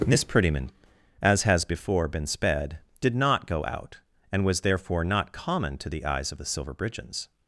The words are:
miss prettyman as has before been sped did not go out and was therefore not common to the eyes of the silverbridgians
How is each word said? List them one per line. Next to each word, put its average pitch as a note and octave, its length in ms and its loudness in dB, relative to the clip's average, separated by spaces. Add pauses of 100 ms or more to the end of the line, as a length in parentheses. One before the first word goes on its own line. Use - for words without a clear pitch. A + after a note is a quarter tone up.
miss - 180 4
prettyman D#2 480 2 (500)
as G2+ 220 4
has F#2 220 4
before E2+ 420 0
been D2+ 200 -4
sped D2+ 520 -2 (220)
did B2 140 2
not C3+ 300 2
go - 200 -2
out - 340 -8 (320)
and G2 140 0
was F#2 160 2
therefore F#2 420 0
not F#2+ 280 0
common A#2+ 460 -4
to - 120 -10
the D2+ 160 -6
eyes C#2 260 -2
of D2 80 -12
the D2+ 80 -12
silverbridgians - 840 -6 (180)